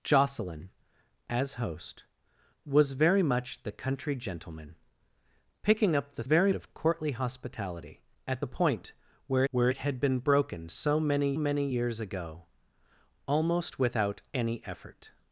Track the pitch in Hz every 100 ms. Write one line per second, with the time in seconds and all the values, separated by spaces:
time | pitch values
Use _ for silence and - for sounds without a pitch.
0 | - 143 139 - 92 80 92 _ _ _
1 | _ _ - 120 135 - 107 80 - -
2 | _ _ _ _ _ _ 147 139 139 131
3 | 160 196 165 123 123 - 107 - 131 135
4 | - 135 107 87 - 80 76 80 _ _
5 | _ _ _ _ _ _ - 220 196 147
6 | 135 - 127 160 196 - - - 160 -
7 | 156 120 127 - 123 - 95 85 76 -
8 | _ _ - 127 127 - 170 107 - -
9 | _ _ - 131 135 123 123 - 147 127
10 | 139 127 127 143 139 87 82 - 151 151
11 | 151 143 143 143 147 143 143 123 120 110
12 | 101 95 82 82 - _ _ _ _ _
13 | _ _ - 151 165 175 165 - 123 120
14 | 101 101 _ 131 113 113 - 90 - -
15 | - _ _